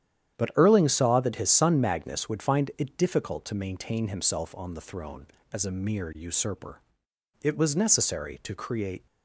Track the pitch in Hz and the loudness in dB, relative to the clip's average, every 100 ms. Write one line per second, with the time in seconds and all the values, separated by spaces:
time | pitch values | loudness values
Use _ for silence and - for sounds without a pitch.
0 | _ _ _ - - - 180 220 147 - | _ _ _ -4 0 6 6 8 6 4
1 | 123 123 123 110 98 - 160 156 117 82 | 4 4 2 -2 2 4 6 4 2 0
2 | 62 67 - 107 - 143 139 - 143 - | -4 -8 -6 -4 2 2 0 -4 -6 0
3 | 175 156 - 76 - 101 95 95 - 113 | 0 0 -2 -8 -6 -6 -4 -8 -6 -4
4 | 110 98 - 82 82 - 90 80 - 95 | -2 -2 -2 -2 -6 -8 -10 -10 -10 -10
5 | 76 67 71 _ _ 110 101 95 101 107 | -10 -12 -18 _ _ -6 -4 -4 -4 -4
6 | 82 78 85 - 110 92 - - _ _ | -6 -8 -6 -4 -4 -6 -12 -18 _ _
7 | _ _ _ _ 147 208 156 143 233 - | _ _ _ _ -4 0 0 0 2 2
8 | - 82 73 67 - 104 - 117 98 92 | 2 -4 -8 -10 -12 -10 -6 -4 -4 -8
9 | _ _ | _ _